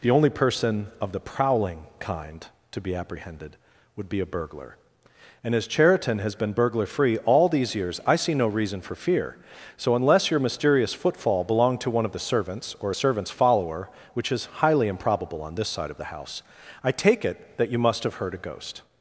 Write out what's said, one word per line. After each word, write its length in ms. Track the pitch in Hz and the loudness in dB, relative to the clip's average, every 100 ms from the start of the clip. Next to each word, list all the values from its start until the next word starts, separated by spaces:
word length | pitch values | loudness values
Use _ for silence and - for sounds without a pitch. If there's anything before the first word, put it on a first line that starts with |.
The 100 | 120 | 6
only 200 | 131 147 | 6 4
person 560 | - 131 - 117 107 101 - | 4 0 2 0 -2 -6 -6
of 120 | 98 | -6
the 80 | 92 | -6
prowling 640 | - - 135 123 98 82 78 - | -8 -2 2 2 0 -4 -16 -12
kind 460 | - 82 76 80 - _ _ | -8 -8 -8 -14 -18 _ _
to 100 | - | -10
be 140 | 92 | -6
apprehended 600 | 90 85 82 92 80 76 - _ _ _ | -6 -8 -12 -14 -14 -16 -18 _ _ _
would 140 | - 95 | -14 -6
be 100 | 101 | -4
a 60 | |
burglar; 520 | 90 90 78 73 62 - _ _ _ _ - _ | -2 -4 -6 -12 -18 -20 _ _ _ _ -20 _
and 100 | 117 | -2
as 140 | 117 107 | -2 0
Cheriton 500 | - 160 185 - 107 | 4 6 6 0 -2
has 120 | 107 | -4
been 200 | - 107 | -2 -2
burglar 340 | 104 120 113 98 | 2 2 2 -2
free 320 | - 135 110 | 2 2 2
all 280 | - 135 175 | 4 4 4
these 280 | 156 120 | 2 0
years, 240 | 107 90 - - | -2 -4 -2 0
I 80 | |
see 180 | 160 - | 0 0
no 140 | 147 117 | 0 0
reason 340 | 107 104 95 | 0 -4 -6
for 140 | - | -10
fear; 420 | 90 - 170 69 - - - - - | -6 -2 0 -2 -12 -20 -20 -20 -4
so 180 | - | 0
unless 360 | 120 131 185 - | 2 6 4 4
your 80 | 156 | 0
mysterious 520 | 127 - 147 139 110 | 0 2 4 4 2
footfall 520 | - 185 - 117 92 | 0 -2 0 0 0
belonged 380 | 90 113 123 123 | 2 4 4 2
to 100 | 131 | 0
one 140 | 117 | 0
of 80 | 110 | 0
the 120 | 92 | -4
servants 500 | - 120 90 98 - - | -2 -2 -2 -8 -12 -6
or 100 | 101 | -6
a 60 | |
servant's 380 | 92 135 110 92 | 0 0 0 -6
follower, 580 | - 127 110 85 80 92 - - | 2 4 4 2 -6 -10 -16 -8
which 180 | 120 - | -6 -4
is 180 | 123 - - | -4 -6 0
highly 260 | 156 151 110 | 2 4 2
improbable 540 | 92 117 101 87 80 | 0 0 0 -2 -8
on 140 | 78 | -8
this 140 | 87 107 | -6 -4
side 200 | - 78 | -4 -8
of 80 | 73 | -8
the 140 | 76 | -10
house, 320 | 78 69 - _ - - - | -10 -12 -14 _ -20 -20 -4
I 80 | 131 | -4
take 340 | - 196 233 | 2 2 2
it 320 | 98 - - - | -2 -6 -12 -2
that 140 | 113 | 0
you 80 | 117 | 4
must 240 | 120 107 | 2 2
have 120 | 113 | -6
heard 200 | - 95 | -4 -8
a 80 | 90 | -6
ghost." 400 | 87 67 - - _ _ | -10 -12 -14 -16 _ _